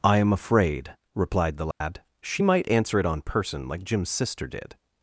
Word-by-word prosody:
"I 105 +1 +7
am 105 0 +5
afraid," 95 -6 +1 0.2
replied 80 -4 0
the 80 - -4
lad, 80 +4 -6 0.2
"she 195 - -1
might 185 -2 +4
answer 110 -3 +3
it - - -1
on 80 -3 -1
person 70 -1 -3
like 80 +7 -7
Jim's 95 -3 -2
sister - - -2
did." - - -12
95 Hz, 190 wpm, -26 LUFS, 80-110 Hz, 0.2 s, I